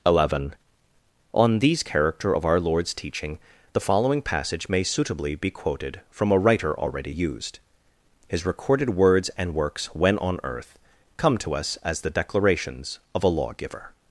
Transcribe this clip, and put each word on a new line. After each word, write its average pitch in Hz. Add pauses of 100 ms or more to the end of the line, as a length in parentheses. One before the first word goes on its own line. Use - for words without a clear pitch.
Eleven, 73 (760)
On 113
these 156
character 80
of 80
our 82
Lord's 82
teaching, - (320)
the 113
following 131
passage -
may 92
suitably 73
be 92
quoted - (100)
from 104
a 98
writer 98
already 69
used. 71 (680)
"His 87
recorded 135
words 92
and 87
works 73
when 92
on 92
earth... 120 (400)
come 139
to 76
us -
as 82
the 78
declarations 85 (160)
of 95
a 95
Lawgiver. - (160)